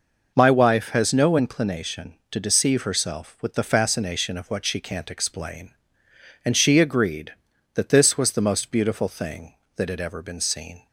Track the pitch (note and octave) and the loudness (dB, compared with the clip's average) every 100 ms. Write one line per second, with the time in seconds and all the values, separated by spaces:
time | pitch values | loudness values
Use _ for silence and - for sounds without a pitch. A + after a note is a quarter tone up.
0 | _ _ _ - B2+ B2+ A#2+ A2+ - A#2+ | _ _ _ 4 6 6 6 4 0 -2
1 | A2 C3+ D#3 D#3+ B2 - G#2+ E2+ - - | 0 2 2 2 -2 -4 -4 -4 -8 -12
2 | E2+ _ _ A2 G2+ - C#3+ C3 G#2 F#2 | -14 _ _ -8 0 2 2 0 -2 -4
3 | F2+ D#2 - _ G#2 - - A2+ A2 - | -4 -8 -12 _ -6 -4 2 2 2 -2
4 | F#2+ F2+ - F2+ - G2+ - G2 - F2+ | -4 -4 -6 -8 -8 -6 -4 -6 -6 -8
5 | D#2+ F2+ - F#2 E2 D#2+ F2+ _ _ _ | -8 -8 -8 -6 -10 -12 -18 _ _ _
6 | _ _ - _ A#2+ A#2 - D3 D#3 B2+ | _ _ -20 _ -2 2 4 6 4 2
7 | G2+ D#2 D2+ - _ _ _ - G2 C3+ | 0 -2 -12 -20 _ _ _ -6 4 6
8 | C#3+ - B2 - G#2 G2 - A#2 G#2+ G2+ | 6 2 -2 0 0 0 -2 0 0 -2
9 | G2 - E2 D#2+ E2+ _ _ - F2+ F2+ | -6 -6 -10 -10 -16 _ _ -6 -6 -4
10 | F2 F2 F2+ F2 - E2 E2 F2 _ | -8 -10 -12 -6 -6 -6 -10 -18 _